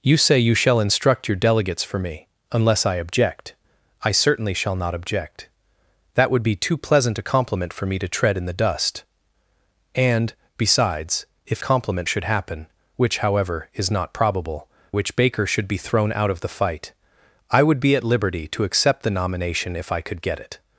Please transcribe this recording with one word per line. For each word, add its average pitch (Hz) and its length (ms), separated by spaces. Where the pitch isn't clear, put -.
You 147 140
say 147 220
you 117 160
shall 120 240
instruct 110 480
your 104 80
delegates 101 480
for - 160
me, 87 280
unless 113 360
I 95 80
object. 90 580
I 110 100
certainly 107 440
shall 95 200
not 87 200
object. 87 520
That 127 160
would 127 100
be 110 140
too - 200
pleasant 123 440
a 98 40
compliment 95 480
for - 140
me 95 140
to 95 80
tread 101 280
in 90 120
the 90 60
dust. - 500
And, 120 400
besides, 92 680
if - 160
compliment 95 480
should - 180
happen 90 440
(which, 123 220
however, 95 560
is 101 180
not 92 220
probable) 90 520
which 101 240
Baker 120 320
should 98 220
be 104 80
thrown 107 360
out 104 180
of 90 100
the 101 80
fight, - 440
I 131 120
would 151 160
be 139 160
at 127 80
liberty 101 460
to - 160
accept - 380
the 110 80
nomination 90 680
if 82 160
I 85 80
could 85 220
get 85 160
it. - 200